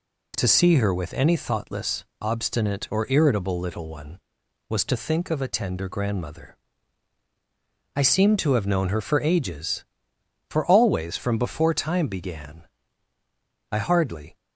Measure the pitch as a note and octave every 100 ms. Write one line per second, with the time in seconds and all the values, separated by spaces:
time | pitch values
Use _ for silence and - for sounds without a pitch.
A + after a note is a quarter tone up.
0 | _ _ _ - A#2+ - F3 D#3 G#2+ F2+
1 | E2+ - C#3+ E3+ - A2 - G#2 - -
2 | - _ G#2+ A#2 - A#2+ G#2+ G2 - G#2+
3 | A2+ C3+ D#3 G#2+ F#2 F2+ F2+ F2 D#2+ D2+
4 | C#2+ E2+ _ _ _ _ _ A2 - -
5 | - D#3+ F3 D3+ C3 - G2 F#2 F#2+ G2+
6 | G2+ G2+ D2+ D#2 - _ _ _ _ _
7 | _ _ _ _ _ _ _ _ _ D3
8 | C#3 - G3+ G#3+ D3+ B2 G2 G2 F#2 G#2+
9 | - C#3+ D3 F3+ G2+ D2+ D#2 - _ _
10 | _ _ _ _ _ - D3 G3 A#3 F#2+
11 | E2 - B2+ A2+ A#2+ - D#3+ D#3 - F3+
12 | C#3 F#2+ F2+ D#2+ D2 D#2 - _ _ _
13 | _ _ _ _ _ _ _ G#2+ - F3
14 | C#3 D#2 D2+ - _